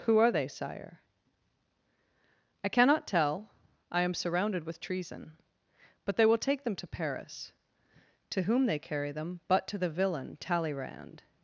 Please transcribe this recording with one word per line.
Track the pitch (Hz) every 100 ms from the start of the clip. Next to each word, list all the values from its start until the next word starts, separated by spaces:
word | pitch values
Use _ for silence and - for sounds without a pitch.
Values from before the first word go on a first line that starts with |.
'Who | - 220
are | 233
they, | 185 139
sire?' | - 139 151 - - _ _ _ _ _ _ _ _ _ _ _ _ _ _ _ _
'I | 202
cannot | - 254 302 -
tell. | 180 147 175 214 _ _ _ _
I | 175
am | 180
surrounded | 175 175 175 208 185
with | 156 -
treason. | - 185 170 - 160 156 _ _ _ _ - _ -
But | 196
they | 220
will | 226
take | - 277
them | 247 196
to | 170
Paris. | - 156 131 - - - _ _ _ _ _ _ _ _
To | -
whom | 175 240 254
they | 151
carry | - 151 143
them | 147 160 180 _
but | 185 -
to | 202
the | 175
villain | 156 190 156 127 -
Talleyrand? | - 175 160 139 131 - 73 - _ _